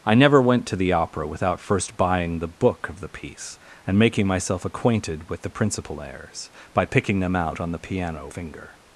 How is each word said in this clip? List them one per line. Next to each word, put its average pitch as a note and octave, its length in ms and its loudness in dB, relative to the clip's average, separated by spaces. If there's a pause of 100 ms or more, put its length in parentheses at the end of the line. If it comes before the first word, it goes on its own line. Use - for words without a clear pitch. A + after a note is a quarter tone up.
I G#2+ 120 4
never C#3 260 8
went B2 260 4
to - 80 -4
the F2+ 180 2
opera D#2+ 340 -2
without F2 320 -2
first - 360 -2
buying F2+ 440 0
the E2 80 -4
book G#2+ 420 0
of F#2 120 -14
the D2 80 -12
piece, - 500 -14 (260)
and F#2+ 140 2
making A2+ 260 4
myself F#2 400 -2
acquainted G2 640 -2
with E2+ 140 -10
the F#2 60 -8
principal F2 520 -4
airs - 480 -16 (240)
by F#2 120 2
picking G#2+ 340 0
them F2+ 160 0
out E2 240 -2
on E2+ 120 -4
the E2+ 60 -6
piano E2 500 -8
finger. D#2 500 -14 (180)